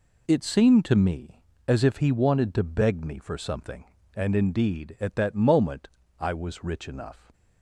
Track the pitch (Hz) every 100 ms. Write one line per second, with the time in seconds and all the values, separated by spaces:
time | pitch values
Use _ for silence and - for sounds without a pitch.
0 | _ _ - 156 - - 240 240 - 113
1 | 95 76 - - _ _ - 120 131 -
2 | 147 120 131 139 113 - 85 80 110 90
3 | 80 67 - 80 - 76 - - - _
4 | _ - 98 101 98 90 117 82 78 -
5 | 101 - 104 101 117 160 87 69 - _
6 | _ _ 90 82 87 - 87 82 - 65
7 | - - _ _ _ _